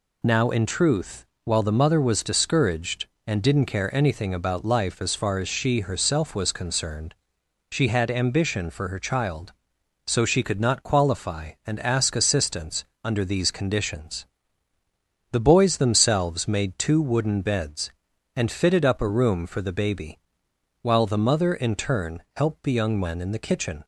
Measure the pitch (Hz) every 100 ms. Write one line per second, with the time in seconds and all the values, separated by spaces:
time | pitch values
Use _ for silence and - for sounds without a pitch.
0 | _ _ 120 113 120 120 110 - 170 104
1 | - - _ _ - 110 104 110 147 160
2 | 127 104 - 98 - 165 113 80 85 -
3 | - _ - 104 135 147 127 107 95 135
4 | 147 - 98 90 92 90 107 120 95 -
5 | 92 - 107 95 92 - 131 120 92 90
6 | - 147 156 104 90 - 87 - 80 76
7 | 82 - _ _ _ _ _ - 131 123
8 | 120 123 123 120 120 104 85 - 95 92
9 | - 131 107 80 82 _ _ _ _ _
10 | - - 117 131 - 101 117 131 - 147
11 | 143 123 - 78 78 - - 104 120 131
12 | - 120 104 143 - 87 80 - - _
13 | 113 104 92 98 87 - 98 104 - 85
14 | 80 - - _ _ _ _ _ _ _
15 | _ _ _ 123 113 180 196 - 127 107
16 | - 101 87 85 - 104 98 - - 156
17 | 147 117 107 101 95 101 78 76 - _
18 | _ _ _ - 117 - 175 180 143 123
19 | 110 107 123 90 85 - 95 87 104 101
20 | 80 - _ _ _ _ _ _ 120 113
21 | 110 104 107 156 175 175 120 104 - 123
22 | 82 82 _ - 151 - 143 120 110 107
23 | 87 85 90 110 - 185 - 76